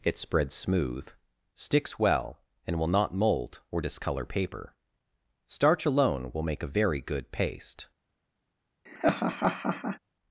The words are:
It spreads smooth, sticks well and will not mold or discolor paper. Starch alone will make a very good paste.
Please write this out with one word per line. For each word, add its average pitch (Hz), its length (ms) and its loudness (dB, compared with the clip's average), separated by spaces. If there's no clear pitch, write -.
It 85 140 0
spreads 73 380 0
smooth, 69 540 0
sticks - 460 0
well 69 400 2
and 85 140 0
will 80 80 2
not 98 260 2
mold 90 480 0
or 85 100 -2
discolor 69 440 -4
paper. 57 500 -6
Starch - 380 2
alone 101 500 2
will 80 80 -2
make 80 200 -2
a 76 60 -4
very 80 320 2
good 67 320 -6
paste. - 560 -4